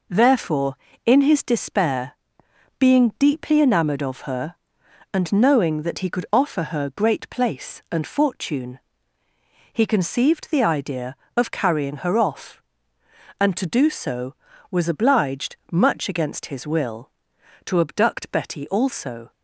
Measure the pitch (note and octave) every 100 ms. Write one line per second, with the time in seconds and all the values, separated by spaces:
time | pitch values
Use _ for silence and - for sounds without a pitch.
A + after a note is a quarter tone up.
0 | _ F3+ A#3+ C4 - D3 C#3 - _ _
1 | - C4+ C#4 D4+ - A#3+ - - D#3+ C3
2 | B2+ _ _ _ _ _ _ _ B3+ B3+
3 | A#3+ - C#4+ D4+ - D4+ C#4+ F#3 D#3 C#3
4 | C#3 C3 - B2+ D3+ - _ _ _ _
5 | _ F#3+ F3+ G3 B3+ C#4 E3+ D#3 D#3+ -
6 | F#3 F#3 - A3+ C#4+ - D#3 D#3 C#3+ -
7 | A3 A3 - - B3 C3 - - _ E3
8 | D3+ - D4+ - - C#3 B2 B2 _ _
9 | _ _ _ _ _ _ _ - A3 G#3
10 | F3 - C4 E4 - D4 G3 D3+ C#3 B2+
11 | B2 - _ - B3 - G3 D#3 C#3 C#3
12 | F3 G#3+ F#3 - - - _ _ _ _
13 | _ _ - - G3+ F3+ E3+ A#3 D4+ -
14 | - B2 B2+ _ _ - _ F3+ E3 D3+
15 | A#3+ C4 C#3 C#3 - - _ E3+ B3 -
16 | - E3+ D3+ - - C3+ D3 D#3+ B2+ A2
17 | A#2+ _ _ _ _ _ - F3 D#3+ -
18 | A3 - - D#3+ - F3 D3 G#3 C4 -
19 | C3+ A#2 A#2 _